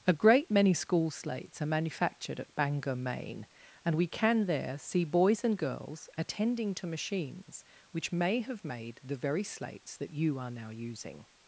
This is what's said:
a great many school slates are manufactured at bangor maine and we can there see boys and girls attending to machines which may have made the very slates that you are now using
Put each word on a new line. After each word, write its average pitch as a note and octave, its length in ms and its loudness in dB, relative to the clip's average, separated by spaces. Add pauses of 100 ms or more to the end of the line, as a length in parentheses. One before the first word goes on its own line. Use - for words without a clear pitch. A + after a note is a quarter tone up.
a F3+ 60 6
great A3+ 360 6
many G3+ 240 8
school E3 380 2
slates - 500 -6
are D3+ 60 0
manufactured D#3 720 -2
at - 160 -12
bangor C#3+ 400 0
maine B2 500 -6 (400)
and E3 80 4
we E3 140 2
can A3 400 2
there C3+ 320 -2
see - 240 0
boys F3 400 4
and A3 120 2
girls C#3+ 640 -4
attending A3 580 -2
to - 120 -6
machines E3 760 -6 (280)
which - 200 -4
may F3 280 2
have A3+ 260 -8
made A#2 380 -8
the C3 120 -4
very C#3+ 280 -2
slates - 540 -10
that - 160 -8
you D3+ 280 0
are B2 120 -6
now A2+ 180 -10
using A2 560 -10 (220)